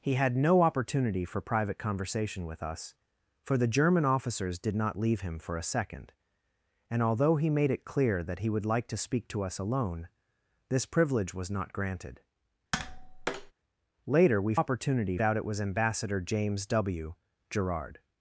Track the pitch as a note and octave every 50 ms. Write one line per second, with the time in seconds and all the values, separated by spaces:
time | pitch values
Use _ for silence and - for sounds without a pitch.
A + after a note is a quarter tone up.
0 | _ C#3 C3 B2+ C#3 C3 B2 C3 C#3+ D#3+ F#3 F#3 E3+ D#3+ - C#3 A#2 - - C#3
1 | C3 A2+ F#2 F#2 F2+ - - G2+ - - A#2 A2 G#2+ G2+ G2 - - G#2+ G2+ F#2
2 | F#2+ - - A2+ A2 G2+ - G2 F2 D#2+ D#2+ - D#2+ D#2 E2 - - - _ _
3 | _ _ _ _ _ _ _ _ _ - C#3 B2 B2 A#2 A2 C3+ D3+ E3+ F3+ F3
4 | D3+ C3+ C3 C3 - B2+ - - G2 F#2 F2 F2 - A2+ F#2+ G#2+ A2 G#2+ - G2
5 | A2 A2+ A2+ G2+ G2 F2 E2 D#2+ - - E2+ E2+ E2 - - B2 G2+ - - C2+
6 | - - _ _ _ _ _ _ _ _ _ _ _ _ _ _ _ _ A#2 A#2+
7 | A#2 A2+ A2+ G#2+ C#3 D#3 E3 D3 D#3+ D#3+ D3 D3 D3 C#3 B2 - _ - - C#3+
8 | C#3 A#2 G2+ F2 E2+ F2 F2+ F2+ G#2 A2+ G#2+ G#2+ G2 G#2+ A2 B2 A#2+ - A2+ G2
9 | - - B2+ A#2+ - _ - G#2+ G2 F2+ - - F#2+ G#2 B2 C#3 A#2+ F#2 E2+ E2
10 | E2+ - _ _ _ _ _ _ _ _ _ _ _ _ B2+ C3 - - - E3
11 | E3 C#3+ C3 A#2 F#2+ F2 - F#2 F2+ F2+ G2+ G2 E2 - - - G2 F#2+ F#2+ -
12 | - B1+ B1+ - _ _ _ _ _ _ _ _ _ _ - - - - - -
13 | - - - - - - - - - - _ _ _ _ _ _ _ _ _ _
14 | _ - C3 D#3+ F#3 E3 A2+ G2+ G2 A2 A2 D#3+ D#3+ - C3 - - C#3+ C3+ B2
15 | G#2+ F2+ F2+ F2+ A2 G#2+ A2 A2 - G2 G#2+ G2+ G#2 G2+ F#2 - A2 A2 G#2+ -
16 | - F#2+ G2+ F#2+ F2+ - A2 G#2+ G#2+ G#2 G2+ G2 G2+ _ A#2 A2 G2 G2 F2+ E2
17 | D#2+ D#2 E2 _ _ _ _ _ _ _ - G#2+ F#2+ F2+ F2 D#2+ C#2 A1 - -
18 | _ _ _ _